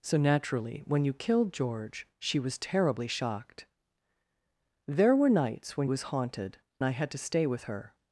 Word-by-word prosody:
So, 160 - +1
naturally, 145 -3 +1
when 145 0 +2
you 140 - +1
killed 230 - +1
George 115 -6 -5
she 150 - 0
was 130 -2 -4
terribly 160 -11 0
shocked. 115 -2 -5 1.2
There 200 - +6
were 280 0 +6
nights 150 - +1
when 140 -1 +1
was 135 0 -2
haunted, 120 -8 -4 0.2
I 130 - +2
had 145 +3 -3
to 140 - -7
stay 160 +3 0
with 125 -3 -3
her. 100 -4 -10
140 Hz, 165 wpm, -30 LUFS, 120-155 Hz, 1.2 s, There